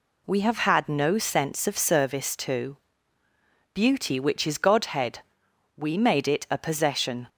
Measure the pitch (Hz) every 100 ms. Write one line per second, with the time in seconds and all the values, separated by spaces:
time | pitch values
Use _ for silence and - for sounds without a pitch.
0 | _ _ - 196 214 226 202 165 156 147
1 | 147 214 - 160 143 - - - - 160
2 | 135 139 - - - 127 127 139 _ _
3 | _ _ _ _ _ _ _ - 233 269
4 | - 131 139 - 160 147 190 220 - 147
5 | 120 - _ _ _ _ _ - 151 175
6 | 233 147 139 147 - 139 - 151 156 -
7 | - 123 120